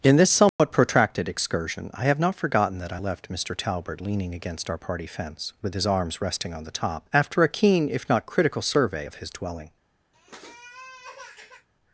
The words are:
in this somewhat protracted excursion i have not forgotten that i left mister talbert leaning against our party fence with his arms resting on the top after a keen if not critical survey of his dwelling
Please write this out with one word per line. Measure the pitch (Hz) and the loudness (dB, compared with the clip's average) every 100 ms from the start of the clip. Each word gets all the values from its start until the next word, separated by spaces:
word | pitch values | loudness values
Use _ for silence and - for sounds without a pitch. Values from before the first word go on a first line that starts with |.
in | 135 | 8
this | 143 185 | 6 6
somewhat | - 208 - 202 | 6 4 6 2
protracted | - 123 131 110 - 87 | 4 4 4 4 0 -6
excursion | 85 - 85 82 - 90 | -6 -4 -4 -4 -8 -10
i | - | -2
have | 127 143 | 0 2
not | 175 | 0
forgotten | - 151 110 98 92 | -2 0 2 2 -2
that | 87 | -8
i | 90 | -6
left | 98 87 - | -4 -6 -8
mister | 90 - | -8 -6
talbert | 90 - 90 85 80 | -4 -4 -4 -6 -8
leaning | 95 104 90 | -4 -2 -4
against | 87 92 82 - | -6 -8 -6 -6
our | 85 | -6
party | - 85 82 | -6 -8 -8
fence | - 78 80 - _ | -8 -10 -10 -14 _
with | 101 | -6
his | 95 101 | -2 0
arms | 95 87 - | 0 0 -4
resting | 95 - 87 | -6 -6 -8
on | 80 | -10
the | 78 | -12
top | - 104 78 _ | -6 -6 -6 _
after | 143 147 - | 0 2 2
a | 160 | 2
keen | - 208 185 147 | 4 4 4 2
if | 127 - | -4 0
not | 117 - | 0 2
critical | - 156 - | 0 0 0
survey | - 147 117 87 | 0 0 0 -2
of | 71 - | -8 -12
his | 82 | -14
dwelling | - 90 85 78 _ _ _ _ _ _ - 494 480 480 508 523 508 508 539 480 427 - - _ _ _ | -10 -8 -10 -14 _ _ _ _ _ _ -20 -20 -20 -20 -20 -20 -18 -20 -18 -18 -20 -20 -20 _ _ _